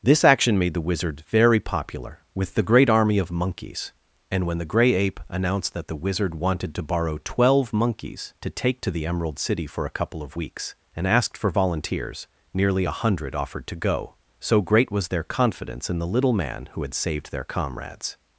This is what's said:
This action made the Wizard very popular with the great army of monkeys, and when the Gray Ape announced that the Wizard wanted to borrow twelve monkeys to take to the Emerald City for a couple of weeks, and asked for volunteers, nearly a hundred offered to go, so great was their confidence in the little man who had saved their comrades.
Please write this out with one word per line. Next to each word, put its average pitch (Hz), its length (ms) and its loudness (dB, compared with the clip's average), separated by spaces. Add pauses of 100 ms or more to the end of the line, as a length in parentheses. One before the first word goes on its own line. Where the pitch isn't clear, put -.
This 147 200 6
action 131 340 6
made 90 160 2
the 85 80 0
Wizard 80 460 -2
very 113 320 6
popular - 600 -6 (120)
with 95 220 -2
the 110 80 2
great 123 260 6
army 107 300 4
of 90 100 -2
monkeys, - 640 -4 (400)
and 92 160 0
when 85 100 -2
the 85 80 -2
Gray 110 300 2
Ape 95 240 -2 (100)
announced 92 460 -4
that 85 140 -8
the 82 60 -4
Wizard 87 380 -2
wanted 80 400 -2
to 90 100 -4
borrow 82 400 -2
twelve 131 480 2
monkeys 110 720 -2
to - 80 -6
take 127 320 -2
to - 80 -2
the 80 160 -4
Emerald 82 320 -2
City 82 300 -4
for 76 180 -4
a 71 100 -8
couple - 280 -4
of 73 160 -8
weeks, - 400 -8 (180)
and 85 100 -4
asked 107 320 2
for 101 140 0
volunteers, 82 800 -2 (260)
nearly 95 300 2
a 85 80 0
hundred 76 440 -2
offered 71 340 -6
to 92 60 -6
go, 80 380 -2 (260)
so 107 220 4
great 107 300 4
was 101 180 -2
their 85 140 -2
confidence - 680 -2
in 87 80 -2
the 85 100 0
little 127 260 2
man 65 400 -2
who 78 100 -4
had 69 120 -6
saved 76 380 -4
their 67 140 -6
comrades. - 720 -6 (220)